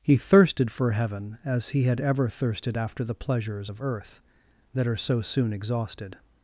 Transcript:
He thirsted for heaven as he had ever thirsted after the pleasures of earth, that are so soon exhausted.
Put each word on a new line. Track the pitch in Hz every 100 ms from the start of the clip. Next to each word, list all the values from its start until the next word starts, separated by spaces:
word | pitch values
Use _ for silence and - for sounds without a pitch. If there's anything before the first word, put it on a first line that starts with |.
He | - 135
thirsted | - 196 175 - 117
for | - 123
heaven | 107 113 101 104 110
as | 143 123 -
he | 139
had | 127 120
ever | 143 135 123
thirsted | - 123 104 -
after | 113 113 -
the | 117
pleasures | 113 - 123 107 104 101
of | 104
earth, | 135 110 - - _ _ _ _ _
that | 127 120
are | 113
so | - 120
soon | 104 - 117
exhausted. | 104 107 120 110 - 98 - _ _